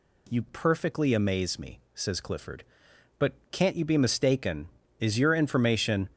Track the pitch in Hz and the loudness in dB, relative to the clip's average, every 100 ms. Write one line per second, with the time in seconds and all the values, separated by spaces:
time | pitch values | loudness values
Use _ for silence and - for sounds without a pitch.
0 | _ _ - 120 117 - 165 165 170 - | _ _ -6 -4 -4 -2 0 0 -2 0
1 | 147 113 101 95 90 - 65 - _ - | 2 2 2 0 -2 -6 -12 -16 _ -8
2 | - 90 - 82 - 64 - _ _ - | -6 -6 -6 -8 -8 -14 -16 _ _ -20
3 | _ _ 139 - _ - 185 170 156 156 | _ _ -2 -2 _ -2 -2 0 0 2
4 | 123 - 135 135 98 78 73 _ _ _ | 2 2 2 2 -2 -6 -10 _ _ _
5 | 110 104 151 160 147 135 120 113 - 101 | -2 2 2 2 2 2 2 2 0 -2
6 | 95 | -2